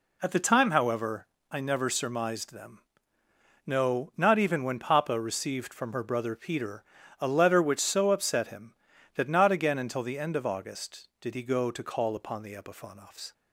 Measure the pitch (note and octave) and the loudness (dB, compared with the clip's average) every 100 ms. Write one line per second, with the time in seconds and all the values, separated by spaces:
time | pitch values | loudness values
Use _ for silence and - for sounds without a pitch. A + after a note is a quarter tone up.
0 | _ _ F3+ F3 - A#3 B3+ D3+ B2 A2+ | _ _ -2 0 4 4 6 4 2 0
1 | A2 G#2+ - _ _ D3 C3+ C#3 B2+ - | -4 -6 -10 _ _ -6 -2 0 0 -2
2 | B2 A#2+ A2+ A2+ - G#2+ A2 A2+ _ _ | -4 -4 -4 -6 -10 -14 -18 -20 _ _
3 | _ _ _ _ _ _ - C3+ C3 B2 | _ _ _ _ _ _ -2 2 2 2
4 | C3+ - F#3 G#3+ G3+ E3 C3 B2 - D3+ | -2 2 4 6 4 0 -2 -4 4 4
5 | - A#2 A2+ - D3 C3+ A#2 - B2 B2 | 4 -2 -2 -4 -4 -4 -6 -8 -6 -6
6 | A2 A#2+ A#2 A2 - D#3+ G#2+ G#2 _ - | -2 -2 -2 -6 -4 -4 -4 -8 _ -20
7 | - - C3+ C#3+ F3+ F3+ D#3 C3+ - G3 | -20 -6 0 4 6 6 4 0 0 2
8 | G3+ G3 - B2 G#2+ G#2 A2+ _ _ _ | 2 2 2 -2 -2 -10 -18 _ _ _
9 | _ - C3+ E3+ G3 F#3 D3+ C#3 B2 C3+ | _ -4 2 4 4 4 0 0 -2 -4
10 | A#2+ C#3 D#3 D3+ A#2+ F#2+ F#2+ G2+ - - | -4 -6 -4 -2 -2 -4 -6 -12 -14 -16
11 | - _ A#2+ A#2+ A#2+ B2+ B2 A#2+ A#2+ - | -20 _ -8 -6 -2 0 0 -4 -6 -2
12 | A2+ G#2+ - A2 G#2+ G2+ G2 - G#2+ G2+ | 0 -2 -6 -8 -8 -14 -14 -16 -16 -18
13 | G2 - - _ _ | -20 -16 -16 _ _